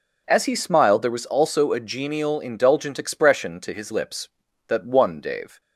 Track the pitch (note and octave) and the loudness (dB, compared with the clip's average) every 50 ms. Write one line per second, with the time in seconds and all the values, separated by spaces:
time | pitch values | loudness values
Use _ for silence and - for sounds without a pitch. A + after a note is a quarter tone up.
0 | _ _ _ _ _ - E3 A3 - C#4 B3 - - - F3 D#3 C3 G#2 G2+ A2 | _ _ _ _ _ 0 0 0 2 -2 -4 -6 -4 0 4 4 6 6 4 4
1 | G#2+ B2 A#2 A#2 - - A2+ C3+ D#3 D#3 - D#3+ D3 C#3+ F2+ A#2+ A#2 G2+ A2 B2+ | 2 -4 -4 -6 -8 -4 0 0 0 2 2 0 0 0 0 -4 -4 -8 -10 -8
2 | C#3 D3 D3+ D3+ D3+ D3 D3+ D3+ - B2 A#2 G2+ B2 B2+ D3+ D3 - D3 C3+ - | -8 -6 -6 -4 -4 -4 -4 -4 -6 -10 -2 2 4 4 4 4 -2 -8 -8 -8
3 | - - - _ D#3+ C#3+ C3 - - F#2 E2+ F2+ - - F2 G2+ G#2+ - A2 G2 | -8 -8 -2 _ 4 4 4 4 -2 -10 -10 -10 -12 -10 -10 -10 -10 -6 -4 -4
4 | - _ - - - _ _ _ _ _ _ _ _ _ A#2 A2 - B2 B2+ C3+ | -4 _ -8 -12 -12 _ _ _ _ _ _ _ _ _ -4 -4 -4 2 4 4
5 | A#2 F#2+ E2 D2+ - - B1 G1+ G1+ - - _ _ _ _ | 4 4 0 -8 -8 -8 -8 -8 -10 -14 -18 _ _ _ _